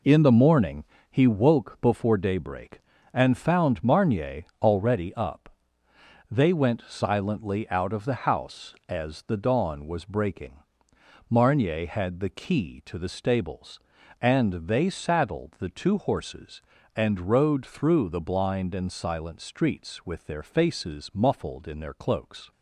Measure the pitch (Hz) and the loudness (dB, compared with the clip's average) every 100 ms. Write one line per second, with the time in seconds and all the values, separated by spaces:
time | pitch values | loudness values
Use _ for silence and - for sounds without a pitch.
0 | 135 151 143 117 139 156 82 71 - _ | 6 6 8 8 8 6 2 -4 -14 _
1 | _ - 127 101 131 156 - - 120 110 | _ 2 4 6 4 4 -2 0 0 2
2 | 117 107 95 92 69 65 - - _ _ | 2 2 2 -2 -4 -12 -14 -20 _ _
3 | _ 131 131 120 - 180 156 120 131 165 | _ 2 2 2 2 2 2 2 2 4
4 | 190 95 71 71 - _ 113 101 110 117 | 4 0 -4 -10 -14 _ 2 4 2 0
5 | 85 117 95 - - _ _ _ _ _ | -4 -4 -6 -6 -20 _ _ _ _ _
6 | - - _ 110 160 175 127 117 - - | -20 -20 _ 2 2 4 2 0 -8 -4
7 | 101 104 98 104 101 98 - 92 95 110 | 0 0 -2 -4 -4 -4 -2 -2 -2 -4
8 | 113 120 - 92 64 - - _ - 87 | -4 -4 -2 -2 -4 -16 -20 _ -8 -6
9 | 78 78 - 107 123 127 87 73 73 85 | -6 -10 -6 -2 0 0 -2 -6 -8 -10
10 | 90 101 104 - 73 69 _ _ _ _ | -6 -2 -2 -4 -16 -18 _ _ _ _
11 | _ - _ 117 123 151 95 78 85 - | _ -20 _ 4 4 4 0 -2 -4 -4
12 | 92 87 98 - - 175 78 64 - 87 | -4 -4 -8 -8 -2 -2 -2 -10 -12 -8
13 | 90 - 131 120 85 - - - _ _ | -8 -6 0 0 -2 -12 -18 -20 _ _
14 | - - 120 131 110 90 82 113 190 - | -20 -2 0 2 0 -2 -2 -2 -2 -4
15 | - 170 117 71 67 _ 92 - 175 208 | -2 0 0 -6 -12 _ -10 -2 -2 0
16 | - 95 - - - - _ _ _ - | -2 -4 -4 -16 -18 -20 _ _ _ -2
17 | 107 98 87 120 151 143 127 - 147 170 | 0 0 2 2 4 0 -4 -4 2 2
18 | 95 87 82 92 95 95 92 92 92 - | 0 -4 -2 -2 0 -2 -4 -4 -6 -6
19 | 87 82 82 87 - - 160 95 - - | -6 -6 -8 -14 -18 -2 -2 -2 -12 -16
20 | - 82 - 76 - - 170 - 90 73 | -12 -12 -10 -12 -4 0 0 -2 -10 -10
21 | - 98 127 - 85 67 82 76 76 - | -10 0 0 0 -10 -10 -12 -12 -12 -8
22 | - 92 - - - _ | -4 -4 -6 -20 -20 _